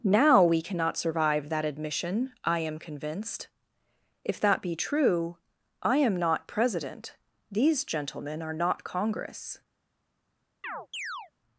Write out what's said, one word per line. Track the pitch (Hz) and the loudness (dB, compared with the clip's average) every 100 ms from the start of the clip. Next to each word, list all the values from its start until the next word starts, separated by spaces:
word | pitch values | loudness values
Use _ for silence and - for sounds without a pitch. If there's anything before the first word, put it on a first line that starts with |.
Now | 196 208 302 240 | 4 6 8 8
we | 175 165 | 8 4
cannot | - 180 165 - | 0 -2 -2 0
survive | 170 160 156 151 147 | -2 2 2 2 0
that | 156 | -2
admission, | 156 143 151 - 170 208 262 _ | -2 -4 -4 -4 -2 -2 -2 _
I | - 170 | -2 0
am | 160 156 | -2 -6
convinced. | - 147 151 170 220 - - _ _ _ _ _ _ _ | -8 -6 -4 -6 -6 -10 -12 _ _ _ _ _ _ _
If | - - | -6 0
that | 208 190 | 2 2
be | 175 165 | 0 -4
true, | - 294 269 175 170 170 _ _ _ _ | -2 2 4 2 -2 -8 _ _ _ _
I | 196 277 | 0 2
am | 262 | 2
not | 180 170 165 - | 2 0 0 -2
President; | - 247 190 135 - - - _ _ _ | 0 0 0 -6 -10 -14 -18 _ _ _
these | 202 285 302 | 2 2 2
gentlemen | - 156 143 - 143 156 | -2 -4 -4 -6 -6 -6
are | 160 | -4
not | 160 175 - | 0 0 0
Congress. | - 180 220 - - - - - _ _ _ _ _ _ _ _ _ _ - - 659 - - 988 740 _ _ | -4 0 0 -2 -6 -10 -14 -16 _ _ _ _ _ _ _ _ _ _ -10 -10 -10 -10 -8 -10 -12 _ _